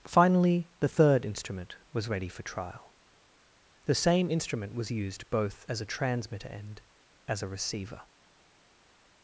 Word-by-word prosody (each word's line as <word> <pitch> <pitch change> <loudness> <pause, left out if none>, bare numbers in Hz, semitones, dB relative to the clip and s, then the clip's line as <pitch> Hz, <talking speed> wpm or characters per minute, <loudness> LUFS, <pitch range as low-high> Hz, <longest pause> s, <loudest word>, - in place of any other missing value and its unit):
Finally 175 -1 +6
the 145 - +3
third 145 -5 +6
instrument 100 -3 -7 0.2
was 115 -1 -3
ready 95 -5 -3
for 90 - -13
trial. - - -9 0.9
The - - +3
same 175 0 +4
instrument 120 -9 -3
was 120 -1 -4
used 100 -3 -5
both 105 -3 -2
as 115 -4 -2
a 110 - -6
transmitter 120 -4 -4
end 105 +1 -13 0.5
as 105 - -2
a 100 - -5
receiver. 95 +1 -5
110 Hz, 135 wpm, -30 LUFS, 100-155 Hz, 0.9 s, Finally